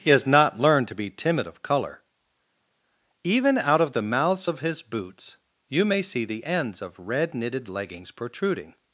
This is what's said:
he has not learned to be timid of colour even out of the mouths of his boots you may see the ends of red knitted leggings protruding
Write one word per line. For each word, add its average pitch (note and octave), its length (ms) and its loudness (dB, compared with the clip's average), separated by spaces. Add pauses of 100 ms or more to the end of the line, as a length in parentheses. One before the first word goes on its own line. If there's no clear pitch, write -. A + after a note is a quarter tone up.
he - 80 0
has C#3 160 6
not C#3+ 340 6
learned C#3 280 4
to G2+ 80 -12
be G2+ 160 -6
timid D#3+ 340 -2
of - 160 -16
colour A2 400 -2 (1200)
even B3+ 340 2
out D#3 240 4
of C#3+ 120 2
the A#2 100 0
mouths D#3 480 0
of D3+ 100 -4
his D#3+ 240 -6
boots - 540 -10 (320)
you E3 160 0
may G3 180 0
see A#2+ 220 -4
the A2 180 -6
ends D3 380 -4
of F2+ 180 -12
red C3 340 -4
knitted A#2+ 360 -6
leggings F#2 420 -8
protruding A#2 640 -6 (180)